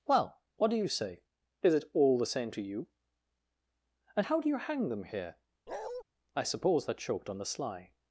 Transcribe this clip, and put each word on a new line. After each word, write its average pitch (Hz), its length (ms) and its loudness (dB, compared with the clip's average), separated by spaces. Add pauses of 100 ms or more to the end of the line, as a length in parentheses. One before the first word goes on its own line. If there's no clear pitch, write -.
"Well, 170 340 2 (140)
what 214 160 4
do 233 60 2
you 208 100 0
say? 92 340 -4 (400)
Is 170 140 6
it 151 180 0
all 135 240 6
the 120 80 2
same 117 260 -4
to 110 100 -6
you?" 101 260 -6 (1300)
"And 208 100 2
how 311 160 0
do 311 80 -2
you 294 100 0
hang 262 300 -4
them 107 160 -4
here? 92 320 -8 (1000)
I 139 60 -2
suppose - 460 0
they're 117 80 -4
choked - 340 -6
on 98 80 -6
the 98 80 -8
sly." 95 480 -8 (180)